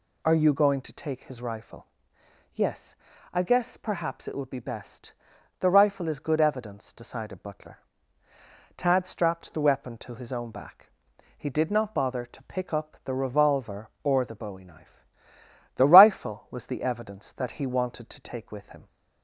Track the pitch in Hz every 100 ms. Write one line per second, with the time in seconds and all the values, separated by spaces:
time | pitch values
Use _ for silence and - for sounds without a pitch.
0 | _ _ 160 160 151 139 147 139 - -
1 | 156 131 - 120 120 113 - - - _
2 | _ _ _ _ _ - 180 - - -
3 | - - - 180 180 247 226 - - 190
4 | 151 - - - 131 127 120 110 - -
5 | - _ _ _ _ _ 180 190 202 -
6 | 165 143 - 156 151 139 107 101 - -
7 | 113 120 107 95 101 98 - - _ _
8 | _ _ _ - - - _ - 175 185
9 | 180 - 165 165 - 160 147 135 127 117
10 | - 117 120 123 120 101 - _ _ _
11 | _ _ _ _ 143 147 160 208 220 -
12 | 131 123 120 - - - 180 151 - -
13 | - 131 131 135 147 139 117 101 110 _
14 | 143 135 123 107 107 95 92 80 - _
15 | _ _ _ - - - _ - 143 175
16 | 214 - 120 107 _ 127 - 127 127 117
17 | 107 98 - - 131 - 135 127 123 -
18 | 113 - - 120 - 104 - 80 - _
19 | _ _